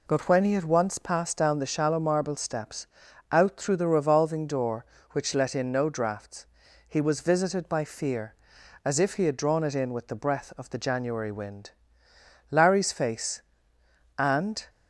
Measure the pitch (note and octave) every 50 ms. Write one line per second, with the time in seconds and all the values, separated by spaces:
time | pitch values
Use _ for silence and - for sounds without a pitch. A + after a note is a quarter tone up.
0 | _ - D3+ D3 - - F3+ F#3 G3 G3+ G#3 G3 E3 D#3 D#3+ E3+ F3+ G3 - -
1 | _ - F3+ E3 E3+ - - - D#3+ D3+ D3+ D3 C3+ - - - D3+ D#3 E3 D#3+
2 | D#3+ D#3 D3+ D3+ C#3+ D3 D3 - - - - A#2 G#2+ _ - - - _ _ _
3 | - - - - _ _ - E3 F#3 G3+ - - - - G3 E3+ F3 E3+ D#3+ D3+
4 | C#3 D#3 D3+ D#3 D#3+ D#3 D#3+ D#3 D#3 D3 D3+ C3+ A#2+ A#2 A2+ A2+ - _ _ -
5 | _ _ - D3 - - - C#3 C3+ B2 - C#3 B2+ B2+ B2+ C3+ D3 D#3 D3 -
6 | A#2 A2 G#2 G#2 - _ - - - _ _ _ _ - - - _ _ - D3+
7 | D3 D3+ D3 - - E3+ F3+ F3+ F#3+ F3+ G3 F#3 D#3+ _ E3+ D#3 D3+ - - -
8 | D#3 C#3 B2+ A2+ G#2+ A2 _ _ _ _ _ - - - - - _ C#3 C#3+ C#3+
9 | F#3 G#3 - - F#3+ D#3 C3 B2 D3 D3 D#3 D#3+ D#3+ D3 C3+ C#3 C3 B2+ A#2+ A#2+
10 | - - A#2+ A2 - C#3+ C#3+ C3+ - - - - A#2 - - A#2+ - C#3 B2+ B2+
11 | B2 A#2+ A#2 A2+ A2 G#2+ G2+ G#2 G2+ G2+ G2+ G2+ G#2 - _ _ _ _ _ _
12 | _ _ _ - - - - _ _ _ C#3 D#3 E3 F3+ G3 G3 F#3 - - -
13 | D3 A#2 A2+ - - - - - _ _ _ _ _ _ _ _ _ _ _ _
14 | _ _ _ - C3+ C#3+ C3+ D3 F3+ G#3+ A3 - - - _ _ _